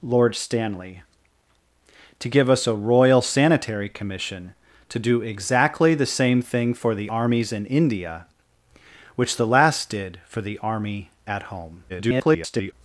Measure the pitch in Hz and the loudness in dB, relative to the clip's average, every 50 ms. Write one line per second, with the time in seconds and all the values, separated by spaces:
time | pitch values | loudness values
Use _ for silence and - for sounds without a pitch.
0 | - 120 120 123 120 120 107 - - - 123 117 113 110 101 90 90 92 92 92 | -4 0 2 4 4 2 0 -4 -8 -4 -4 -4 -4 -4 -8 -10 -14 -16 -18 -20
1 | - _ _ _ _ _ _ _ _ _ _ _ _ _ _ _ _ _ _ - | -20 _ _ _ _ _ _ _ _ _ _ _ _ _ _ _ _ _ _ -20
2 | - _ _ _ - 123 127 143 135 127 131 123 - 123 110 104 104 113 120 123 | -20 _ _ _ -10 0 2 2 4 4 2 2 2 -2 -2 -2 2 4 6 6
3 | 127 131 131 127 120 - - 135 139 160 165 143 - - 107 101 101 101 _ - | 6 8 6 4 4 2 0 2 4 4 4 2 0 -4 -6 -6 -6 -8 _ -10
4 | 107 98 95 92 - - 98 92 90 90 - _ _ _ _ _ _ _ - 123 | -8 -8 -8 -8 -8 -10 -10 -12 -14 -16 -20 _ _ _ _ _ _ _ -8 -4
5 | 113 120 120 120 110 113 104 98 95 - 127 123 135 151 - - 165 165 160 143 | 0 2 0 0 0 -6 -8 -8 -4 0 4 4 4 2 2 2 4 4 4 2
6 | 135 - - - 131 123 127 123 123 - - 123 120 120 117 - - 117 110 101 | 0 -2 0 0 2 2 2 2 0 0 -2 -2 0 -2 -4 -2 -2 -2 -2 -2
7 | 104 104 110 113 117 120 120 117 113 101 117 104 104 98 131 147 170 143 110 95 | -6 -4 -4 -2 0 2 2 0 0 -2 -6 -8 -6 -2 0 2 2 2 0 -2
8 | 87 82 80 - - _ _ _ _ _ _ _ _ _ _ _ _ - - - | -6 -10 -12 -14 -16 _ _ _ _ _ _ _ _ _ _ _ _ -20 -20 -20
9 | - - _ - 123 - - - 120 110 123 131 151 160 143 - - - - 104 | -20 -12 _ -2 -2 -2 0 -2 0 4 6 6 6 4 2 -2 -8 -8 -8 -8
10 | 98 92 87 - _ _ - 113 101 104 104 - - 107 113 107 104 104 104 101 | -8 -10 -12 -18 _ _ -10 -8 -6 -6 -10 -6 -6 -6 -4 -4 -4 -6 -6 -8
11 | 95 _ _ _ _ 110 101 98 - - 98 92 82 80 82 90 - _ 92 90 | -10 _ _ _ _ -8 -8 -8 -8 -10 -14 -14 -14 -16 -18 -20 -16 _ -12 -4
12 | 98 113 127 131 - 160 156 82 80 - - 120 98 98 _ _ | -2 0 0 2 2 2 2 2 0 -6 -6 -6 -6 -6 _ _